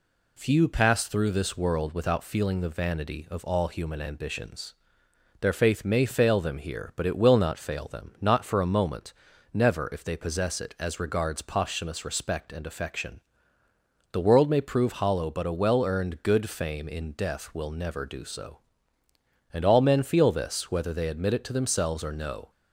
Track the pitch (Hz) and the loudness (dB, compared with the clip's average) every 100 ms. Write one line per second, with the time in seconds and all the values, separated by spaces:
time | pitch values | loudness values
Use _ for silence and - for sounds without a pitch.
0 | _ _ _ - - 147 160 - 113 117 | _ _ _ -8 2 4 4 4 4 4
1 | - 104 107 95 92 - 90 82 78 85 | 0 0 2 0 -2 -2 0 0 -2 -4
2 | 85 85 - 107 98 92 87 78 87 82 | -2 -2 -2 -2 0 0 -2 -2 -2 -2
3 | 73 73 78 87 - 90 85 - 82 76 | -6 -10 -10 -10 -2 0 0 -4 -6 -6
4 | 73 76 73 - - - - _ _ _ | -8 -8 -8 -8 -10 -14 -16 _ _ _
5 | _ _ _ _ 98 - 117 104 98 113 | _ _ _ _ -2 4 4 4 0 2
6 | 131 - 117 107 82 71 76 58 50 - | 2 4 4 4 0 -4 -8 -8 -8 -4
7 | 87 90 120 120 85 - - 71 73 60 | -2 4 6 8 4 0 -6 -8 -8 -12
8 | - _ 101 120 - 104 90 104 90 60 | -14 _ 2 2 2 0 2 2 0 -4
9 | - _ _ _ _ 104 120 85 71 - | -12 _ _ _ _ 2 2 2 -6 -8
10 | - 82 85 82 92 - - - 85 - | -8 -6 -4 -2 -4 -4 -10 -6 -6 -4
11 | 87 90 80 78 - 98 92 - 82 80 | -4 -2 -2 -4 -4 -2 -2 -4 -8 -8
12 | - - - 80 - 78 80 - 82 - | -8 -6 -4 -6 -6 -12 -12 -8 -8 -6
13 | - - _ _ _ _ _ _ _ _ | -12 -14 _ _ _ _ _ _ _ _
14 | _ 92 90 123 147 147 - 127 120 - | _ 0 6 6 6 0 0 0 0 0
15 | 101 95 80 82 85 85 101 127 95 95 | 0 0 -2 -4 -4 0 2 2 2 0
16 | 90 76 101 110 107 - 82 76 78 80 | -2 -4 2 2 2 -6 -6 -4 -8 -6
17 | 80 76 95 69 - 80 76 80 87 69 | -8 -4 -6 -6 -8 -8 -6 -4 -6 -6
18 | 69 67 - - - - _ _ _ _ | -8 -10 -12 -12 -14 -18 _ _ _ _
19 | _ _ _ _ _ 85 90 120 135 139 | _ _ _ _ _ 0 6 6 6 4
20 | 131 170 139 80 58 - - 87 85 82 | 4 4 6 4 -4 -6 -2 -2 -2 -2
21 | 80 78 95 117 - 127 131 - 82 82 | -2 0 0 0 -2 -4 -2 0 0 -2
22 | 78 76 76 53 - _ _ | -6 -6 -6 -8 -12 _ _